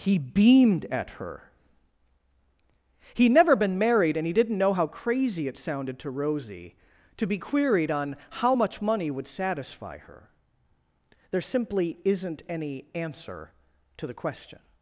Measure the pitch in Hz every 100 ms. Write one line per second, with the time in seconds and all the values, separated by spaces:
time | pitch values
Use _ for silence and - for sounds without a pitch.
0 | 196 190 127 196 220 262 247 170 - 123
1 | 101 - 90 71 - _ _ _ _ _
2 | _ _ _ _ _ _ _ _ _ _
3 | - - 240 277 339 240 196 185 226 233
4 | 165 156 165 180 226 202 190 185 160 -
5 | 233 254 262 170 135 - - 139 131 131
6 | 147 131 147 151 113 90 87 _ _ _
7 | _ - 202 196 - 285 285 196 156 147
8 | 143 139 - - 240 262 214 - 208 220
9 | 160 135 131 - 190 160 127 - 95 76
10 | - 73 _ _ _ _ _ _ _ _
11 | _ _ _ 185 - 254 226 202 170 -
12 | 196 196 180 156 - 165 151 135 - 170
13 | 165 - - 87 78 _ _ _ _ -
14 | 139 120 160 127 - - _ _